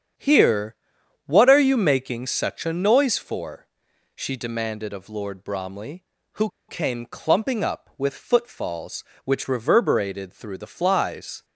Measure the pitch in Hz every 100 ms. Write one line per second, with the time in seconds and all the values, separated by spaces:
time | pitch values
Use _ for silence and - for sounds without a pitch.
0 | _ _ - 294 143 104 107 _ _ _
1 | _ _ - 165 247 285 269 262 180 135
2 | - 117 131 - 104 - 165 170 196 247
3 | 277 - - 101 80 73 _ _ _ _
4 | _ - - 131 117 117 113 107 104 98
5 | 95 107 101 95 101 98 92 98 113 180
6 | _ _ _ - 214 _ _ - 151 120
7 | 120 - - 185 220 233 131 82 _ -
8 | 139 - _ 240 - - 95 85 87 -
9 | _ _ - 135 - 123 117 214 180 117
10 | 98 95 95 _ 107 95 104 - 180 190
11 | 98 80 - - _